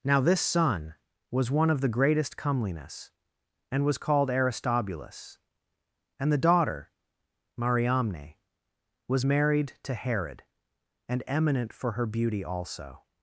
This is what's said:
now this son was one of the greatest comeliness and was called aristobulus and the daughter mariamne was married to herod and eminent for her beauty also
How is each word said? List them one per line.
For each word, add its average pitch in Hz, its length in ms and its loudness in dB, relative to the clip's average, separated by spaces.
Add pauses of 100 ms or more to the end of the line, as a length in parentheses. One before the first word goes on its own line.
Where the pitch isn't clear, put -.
now 139 160 4
this 170 220 4
son 95 540 0 (340)
was 123 220 0
one 156 180 2
of 147 120 2
the 135 60 2
greatest 139 480 2
comeliness 104 760 -4 (600)
and 139 140 0
was 143 120 2
called 143 340 0
aristobulus 120 1040 -2 (840)
and 143 120 2
the 147 60 4
daughter 143 540 2 (640)
mariamne 120 800 0 (720)
was 131 180 0
married 147 500 2 (100)
to 127 120 -4
herod 92 480 -4 (680)
and 123 180 -2
eminent 139 460 0
for 117 200 -4
her 120 140 -2
beauty 107 380 -2
also 78 580 -8 (200)